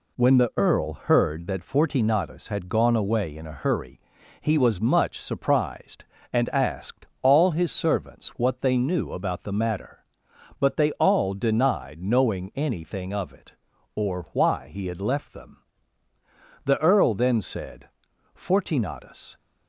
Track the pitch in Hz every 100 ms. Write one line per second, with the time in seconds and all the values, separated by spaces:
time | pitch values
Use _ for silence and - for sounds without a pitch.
0 | _ - 123 131 123 - 196 104 76 76
1 | - 156 85 82 85 95 - 139 156 135
2 | 110 107 85 - - 104 90 110 120 117
3 | 101 110 85 76 80 76 139 104 64 -
4 | _ _ - - - 156 123 95 110 165
5 | 95 - - 110 - 139 80 60 - -
6 | - _ _ 123 120 139 113 67 - -
7 | - _ 131 143 180 156 175 - 165 120
8 | 71 - - - 123 127 135 127 131 175
9 | 76 90 92 90 - 101 113 95 62 -
10 | _ _ _ _ - - 139 - 151 -
11 | 170 190 98 98 117 110 131 87 65 78
12 | 92 123 127 95 92 - 151 92 80 98
13 | 92 101 92 - - _ _ _ _ -
14 | 104 90 87 131 160 90 78 87 90 87
15 | 101 139 - - - - _ _ _ _
16 | _ _ _ _ - - 139 135 156 208
17 | 147 101 127 117 - - 71 64 - _
18 | _ _ _ _ - 196 - 147 90 67
19 | - - - - _ _